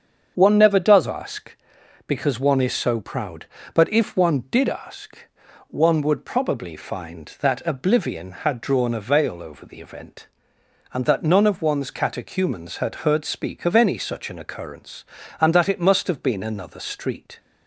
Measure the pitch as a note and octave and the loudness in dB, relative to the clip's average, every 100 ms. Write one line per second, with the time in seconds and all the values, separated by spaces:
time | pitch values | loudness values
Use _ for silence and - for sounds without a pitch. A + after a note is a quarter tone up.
0 | _ _ _ - G3 G#3 G#3+ G3 F3+ G3+ | _ _ _ 4 4 8 6 6 6 6
1 | A2+ D#2 - - - - _ _ _ _ | 6 -8 -10 -14 -16 -20 _ _ _ _
2 | - C#3 D3+ A#2 C3+ C3+ B2+ - B2+ A#2 | -6 0 0 2 2 2 2 0 -2 -2
3 | - C3 G2+ D#2+ - - - - E3 G#3+ | -4 -8 -8 -10 -18 -20 -2 2 4 2
4 | G#3+ - F3 C#3+ - A#3+ B3+ - - - | 0 0 2 2 0 0 0 -4 -12 -18
5 | - - - _ - - - C#3 E3 D#3+ | -18 -20 -20 _ -20 -20 -12 2 2 4
6 | D3 D3 - B3 B3+ C3 F2 D#2 - F#2+ | 2 -2 -2 -2 -2 -4 -6 -12 -8 -8
7 | E2+ E2+ D#2 - C#3+ B2 - B2 F#3 A3+ | -8 -12 -16 -2 -2 0 -4 -2 2 2
8 | D3+ E2+ F#2 - D3+ B2+ - C3+ A#2+ A#2 | 0 -6 -10 -4 -4 -4 0 2 2 -2
9 | G#2 C#3+ C#3 F2 E2 D2+ F#2 E2 E2 D2 | 2 2 2 -4 -12 -12 -16 -16 -14 -14
10 | D#2 - - _ _ _ _ _ _ B2+ | -16 -20 -20 _ _ _ _ _ _ -4
11 | B2 C#3 D#3+ F#3 G#3+ F#3 D#3 D3 C3+ - | 0 0 4 4 4 2 -2 -2 -6 -4
12 | C3 - A2 - F#3 F#2+ E2+ - A#2 - | -4 -4 -8 -4 -2 -4 -10 -6 -6 -2
13 | D3+ D3+ - - B2+ E2+ F3 G#3 A3 A#2 | 0 0 -2 -6 -8 -4 2 4 2 0
14 | - - - E2+ - - E2 D2 - - | -8 -8 -10 -10 -10 -10 -10 -12 -16 -20
15 | _ - - - D#3+ E3+ E3+ F#3+ F3 F#3+ | _ -20 -20 0 4 4 2 2 2 2
16 | - D3 C#3 G2+ G#2+ G#2 - F#2 - - | 0 -2 -2 -2 -4 -6 -10 -12 -14 -8
17 | C3+ - _ - _ _ | -6 -6 _ -20 _ _